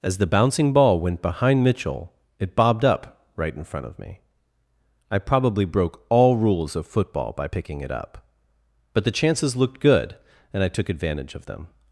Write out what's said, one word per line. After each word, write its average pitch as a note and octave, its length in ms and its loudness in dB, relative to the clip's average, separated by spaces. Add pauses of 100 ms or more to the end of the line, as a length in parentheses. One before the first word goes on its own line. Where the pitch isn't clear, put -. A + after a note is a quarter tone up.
"As F#2 140 -2
the G2 100 0
bouncing C3+ 460 2
ball B2+ 260 6
went F2 220 -2
behind B2 420 2
Mitchell E2+ 480 -2 (280)
it F#2+ 160 -4
bobbed A#2 280 4
up - 520 -2
right D#2+ 200 -6
in D2+ 80 -12
front C#2+ 220 -10
of - 140 -14
me. - 220 -16 (920)
I G2+ 80 -2
probably B2 440 0
broke F2 460 -2
all B2 280 4
rules F#2+ 380 0
of D#2+ 120 -6
football C2+ 460 -4
by C#2+ 140 -6
picking D2 380 -8
it C2 80 -10
up, - 340 -10 (720)
but G#2 120 0
the A2+ 120 -2
chances D3+ 380 0
looked B2+ 240 0
good B2 360 2 (380)
and G2 80 -2
I F#2 60 0
took G2+ 200 -4
advantage D2+ 460 -6
of - 120 -16
them. E2 240 -14 (220)